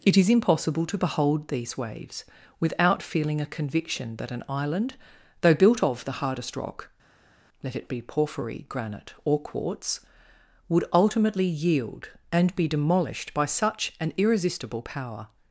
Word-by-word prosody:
It 195 -1 +6
is 195 +3 +7
impossible 165 -7 +3
to 200 - -3
behold 150 -4 +1
these 120 -2 -4
waves 120 -5 -8 0.3
without 170 +2 +3
feeling 150 -2 -1
a 150 - -2
conviction 150 -5 -3
that - - -8
an 120 -1 -6
island, 155 - -2 0.5
though 170 -1 +8
built 205 +9 +6
of 125 -1 0
the 135 +1 -5
hardest 130 -3 -4
rock, - - -8 0.7
let 130 -1 -7
it - - -7
be 125 -3 -5
porphyry, 150 0 -3
granite, 110 -7 -8
or 150 0 +3
quartz, - - -4 0.7
would 170 +1 +3
ultimately 210 +1 +4
yield 160 -8 -1 0.2
and 175 +2 +3
be 175 -5 +1
demolished 155 +3 0
by 150 0 +2
such 215 +9 0
an 160 -1 -2
irresistible 180 - +1
power. 115 -4 -9
155 Hz, 145 wpm, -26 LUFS, 135-180 Hz, 0.7 s, though